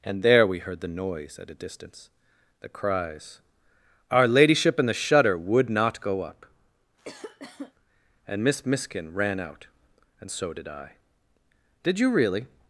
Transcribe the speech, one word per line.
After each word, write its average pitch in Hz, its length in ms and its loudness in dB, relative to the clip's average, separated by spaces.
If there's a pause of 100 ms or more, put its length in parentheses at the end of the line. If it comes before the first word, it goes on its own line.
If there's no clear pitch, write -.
And 98 200 -6
there 117 240 8
we 92 120 -4
heard 87 220 -10
the 92 60 -8
noise 85 520 -8
at 85 100 -16
a 82 60 -16
distance - 540 -16 (520)
the - 80 -14
cries, 87 720 -6 (680)
our 127 160 6
ladyship 151 520 6
and 127 100 2
the 110 40 -2
shutter 117 440 4
would 113 320 0
not 110 320 0
go 98 200 -4
up! 82 240 -12 (1800)
And 101 160 -6
Miss 143 240 -2
Miskin 98 480 -6
ran 101 240 -2
out, 78 280 -12 (520)
and - 120 -16
so 85 220 -8
did 80 160 -12
I" 73 280 -16 (840)
"Did 185 160 0
you 254 120 2
really? 117 360 0 (240)